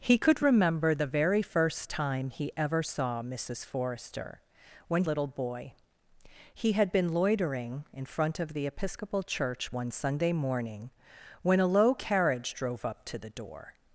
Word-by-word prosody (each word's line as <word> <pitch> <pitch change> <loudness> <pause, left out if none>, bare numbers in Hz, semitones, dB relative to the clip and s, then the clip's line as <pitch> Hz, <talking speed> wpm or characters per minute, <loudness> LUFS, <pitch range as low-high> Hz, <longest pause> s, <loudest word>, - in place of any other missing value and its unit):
He 245 0 +7
could 315 +6 +4
remember 165 - +5
the 150 0 0
very 155 +9 +3
first 165 -4 0
time 135 -3 -2
he 145 +4 -5
ever 155 +1 +1
saw 125 -6 -2
Missus 120 0 -6
Forrester, 125 -3 -6 0.5
when 170 +2 +2
little 150 -2 0
boy. 125 -3 -6 0.8
He 225 -1 +1
had 205 -3 +3
been 180 -4 +2
loitering 150 - 0
in 135 -1 -9
front 155 +2 -1
of 155 -3 -4
the 145 -1 -2
Episcopal 195 +6 -4
church 130 -9 -3
one 125 -1 -5
Sunday 145 +7 0
morning, 125 -7 -3 0.5
when 185 +1 +5
a 185 - +5
low 210 +7 +6
carriage 175 - +1
drove 125 -4 -5
up - - -6
to - - -6
the - - -13
door. - - -13
150 Hz, 160 wpm, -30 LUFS, 130-185 Hz, 0.8 s, He